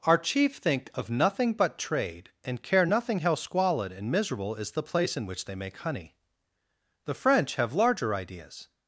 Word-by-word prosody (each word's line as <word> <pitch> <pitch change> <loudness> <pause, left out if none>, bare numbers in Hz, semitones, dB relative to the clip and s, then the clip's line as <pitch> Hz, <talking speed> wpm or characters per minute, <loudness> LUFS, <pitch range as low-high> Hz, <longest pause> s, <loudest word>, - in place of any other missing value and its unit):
Our 165 +1 +7
chief 280 +12 +2
think 145 -8 0
of - - -6
nothing 195 - +2
but - - +1
trade, 85 +2 -4
and 125 -1 -6
care 185 -2 +5
nothing 220 +2 +1
how 170 -1 +2
squalid 175 - 0
and 100 +6 -7
miserable 110 - -1
is 105 -1 -6
the 155 - -3
place 175 0 0
in 110 - -4
which 95 - -6
they 95 - -9
make 95 0 -9
honey. - - -6 0.9
The - - -5
French 260 - +3
have 120 -1 0
larger 195 - +2
ideas. 90 -4 -10
155 Hz, 185 wpm, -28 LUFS, -, 0.9 s, Our